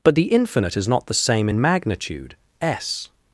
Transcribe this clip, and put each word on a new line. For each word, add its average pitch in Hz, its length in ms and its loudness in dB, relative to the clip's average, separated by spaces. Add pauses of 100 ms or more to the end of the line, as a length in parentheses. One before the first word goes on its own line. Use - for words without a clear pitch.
But 156 120 6
the 165 180 2
Infinite 220 420 0
is 98 120 -2
not 123 180 0
the - 80 -6
same 110 360 0
in 107 120 0
magnitude, 98 760 -2 (260)
s. - 480 -6 (240)